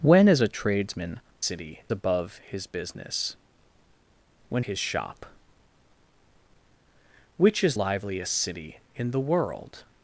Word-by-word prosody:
When 180 +7 +10
is 175 -10 +8
a 115 - +6
tradesman 100 -5 -3 0.2
city 80 0 -4
above 90 -5 -2
his 95 -1 -7
business? - - -5 1.1
When 125 +1 -1
his 100 -5 -4
shop. - - -3 2.1
Which 205 +5 +5
is 180 -7 +3
liveliest 100 -3 -1
city 85 -3 -4 0.2
in 120 0 -3
the 135 +1 0
world? 165 +5 -2
100 Hz, 110 wpm, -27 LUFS, 90-135 Hz, 2.1 s, When